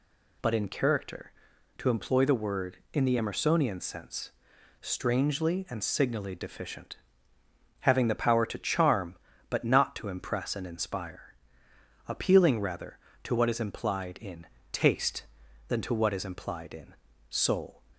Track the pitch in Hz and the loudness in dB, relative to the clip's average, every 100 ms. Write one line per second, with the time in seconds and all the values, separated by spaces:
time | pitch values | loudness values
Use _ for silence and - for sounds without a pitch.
0 | _ _ _ _ 117 110 104 - 139 151 | _ _ _ _ 0 0 -2 -2 0 0
1 | - - - _ _ _ _ - 131 113 | -4 -14 -16 _ _ _ _ -2 0 0
2 | - 127 135 123 104 98 92 - _ 151 | 2 2 4 2 0 -2 -4 -10 _ 0
3 | 131 123 107 95 151 165 127 92 - 85 | 2 2 0 0 2 4 2 -2 -8 -10
4 | - - - _ _ _ - _ - - | -10 -12 -12 _ _ _ -20 _ -8 -2
5 | 123 123 147 143 160 185 190 110 - - | 0 2 0 0 0 -2 -4 -6 -4 0
6 | 135 113 98 92 95 - 92 - - - | 0 0 -4 -6 -8 -8 -10 -10 -14 -20
7 | _ _ _ _ _ _ _ _ - 131 | _ _ _ _ _ _ _ _ 2 4
8 | 120 107 - 117 113 - - - 160 107 | 2 2 4 4 2 -4 -4 2 4 4
9 | 87 - _ _ _ 117 113 131 139 - | 0 -10 _ _ _ -2 4 4 4 -2
10 | 104 92 - 101 - 101 90 85 - 98 | -6 -6 -4 -4 -4 -8 -8 -8 -6 -6
11 | 85 82 - _ _ _ _ - _ _ | -8 -14 -20 _ _ _ _ -20 _ _
12 | - 117 - 190 170 113 101 87 87 - | -8 -4 6 8 8 2 -2 -4 -10 -14
13 | _ _ - 117 117 113 107 - 110 98 | _ _ -2 2 2 0 -4 -2 -2 -2
14 | 92 90 104 82 82 - _ - 147 95 | -6 -10 -12 -12 -16 -20 _ 2 4 4
15 | - - - - - - - 117 - 113 | -6 -8 -16 -20 -20 -20 -4 -4 0 2
16 | 110 98 98 90 - 85 82 80 - - | 2 0 -6 -6 -6 -8 -10 -14 -14 -20
17 | _ _ _ - - 101 78 - _ | _ _ _ -4 0 0 -2 -14 _